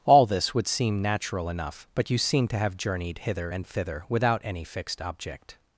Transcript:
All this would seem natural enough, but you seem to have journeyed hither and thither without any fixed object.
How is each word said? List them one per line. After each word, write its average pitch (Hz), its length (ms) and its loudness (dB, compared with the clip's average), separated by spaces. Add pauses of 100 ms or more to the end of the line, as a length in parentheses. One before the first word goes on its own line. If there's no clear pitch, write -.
All 139 200 10
this 101 280 0
would 113 140 0
seem 104 340 0
natural 101 460 -2
enough, 85 480 -6
but - 140 -2
you 123 80 2
seem 127 320 2
to 113 80 -2
have 101 180 0
journeyed 87 440 -4
hither 87 320 -4
and 92 180 -6
thither 87 420 -6
without 117 340 2
any 90 220 -6
fixed - 380 -8
object. 82 560 -10 (200)